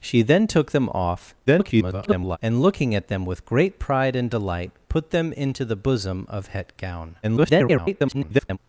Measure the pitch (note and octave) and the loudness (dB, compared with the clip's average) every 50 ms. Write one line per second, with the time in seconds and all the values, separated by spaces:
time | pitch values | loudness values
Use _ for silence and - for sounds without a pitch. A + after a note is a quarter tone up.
0 | - - - A#2+ A2+ A2+ D3+ G3 A3 G#3 - E3 D3 - - D3 B2+ - - F#2 | -6 2 2 2 4 6 4 4 4 4 2 0 0 2 0 0 0 0 -2 -2
1 | F#2 F2 F2+ - - - _ _ _ C3 D3 F3+ - - - A2 F#2 F2+ F2+ G2 | 0 -2 -2 -4 -8 -20 _ _ _ 2 2 2 2 2 2 2 2 2 -4 -6
2 | - - G#3 F2+ F2+ F#2 E2+ - - A2+ A#2 A#2+ D3 G3 G3+ - D3+ B2 G#2+ G2+ | 0 0 0 0 0 -4 -6 -4 -2 -2 0 4 2 2 2 2 -2 0 0 -2
3 | - _ G#2 F#2+ F#2 F2+ F2+ - - - A#2+ C3 F3 G3 - _ - - C#3 C3 | -2 _ -4 -4 -2 -4 -6 -8 -6 -2 2 2 2 0 -2 _ -4 -2 0 0
4 | C3+ C3 B2 B2+ B2 A#2 A#2+ A2+ G2+ F#2+ E2+ F2 F2 G2 _ _ _ _ - D#3+ | 0 0 0 -2 -2 -2 -2 -2 -2 -2 -4 -4 -6 -8 _ _ _ _ -4 -4
5 | D#3+ _ - E3+ E3 D#3+ - C#3+ C#3+ C3+ B2+ - C#3 A2 A2+ G2 - C3 C3 A2+ | -2 _ -2 -2 -2 -2 -4 -4 -4 -4 -4 -4 -4 -4 -4 -2 0 0 0 0
6 | G2 F#2+ F#2 F#2+ G2 - - G2+ G2 - - G2 F2+ - _ - G2 F#2 F2 E2+ | -2 -4 -6 -6 -8 -8 -10 -10 -10 -8 -10 -10 -10 -10 _ -12 -10 -10 -8 -10
7 | E2 E2 E2+ - - G#2+ A2+ B2 D#3 - D3 F#3 G3+ - D#3 C3+ - - G3 - | -12 -14 -14 -6 -2 0 2 2 4 4 4 4 4 4 2 2 0 -2 -2 -2
8 | C#3+ C3 - C3+ C#3 - G2+ C3+ - - F#2+ - _ | -2 -2 -2 -4 -6 0 0 0 0 0 -8 -8 _